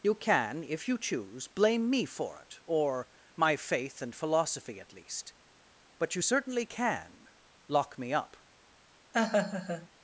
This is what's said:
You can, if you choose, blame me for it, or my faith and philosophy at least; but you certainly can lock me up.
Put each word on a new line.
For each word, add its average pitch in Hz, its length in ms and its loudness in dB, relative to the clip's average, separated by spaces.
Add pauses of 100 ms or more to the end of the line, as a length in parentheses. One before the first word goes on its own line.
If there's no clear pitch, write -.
You 208 140 4
can, 151 480 2
if 156 240 -4
you 247 100 0
choose, 117 500 -6
blame 226 420 4
me 254 160 2
for 110 340 -6
it, - 260 -20
or 147 420 0 (280)
my 156 200 4
faith 135 460 -4
and 120 140 -8
philosophy 156 640 0
at - 140 -18
least; - 400 -12 (640)
but 165 180 -2
you 180 60 0
certainly 247 440 0
can 214 680 -4 (380)
lock 143 300 0
me 127 160 -4
up. - 240 -2 (1700)